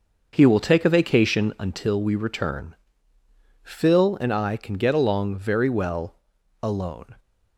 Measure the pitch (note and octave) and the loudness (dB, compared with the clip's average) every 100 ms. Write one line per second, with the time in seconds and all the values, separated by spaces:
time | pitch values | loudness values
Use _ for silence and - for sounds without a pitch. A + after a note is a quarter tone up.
0 | _ _ _ - C3+ G#2 - D#3+ E3 E3+ | _ _ _ 4 6 6 4 2 4 2
1 | D#3+ B2 A2 G#2+ G#2+ - G2 - A2+ G2+ | 4 2 4 0 -2 -4 -8 -4 -2 -2
2 | G#2 G#2 A2 - E2+ C#2+ - - _ _ | -2 -2 -4 -6 -6 -6 -12 -20 _ _
3 | _ _ _ _ _ _ - - D#3+ F3 | _ _ _ _ _ _ -20 -2 2 4
4 | F#3+ G3+ B2 G#2+ G#2 A2 - G2 A#2 D3+ | 2 -2 -4 -2 -4 -6 -8 -2 -2 0
5 | B2 G2+ G2+ F#2+ G2+ G#2+ C3 A2+ F2+ E2+ | 0 0 -2 -6 -4 -2 0 -2 -4 -6
6 | E2+ _ _ _ _ _ A2 G2+ F2+ B1+ | -8 _ _ _ _ _ -6 -4 -6 -10
7 | - - _ _ _ | -18 -20 _ _ _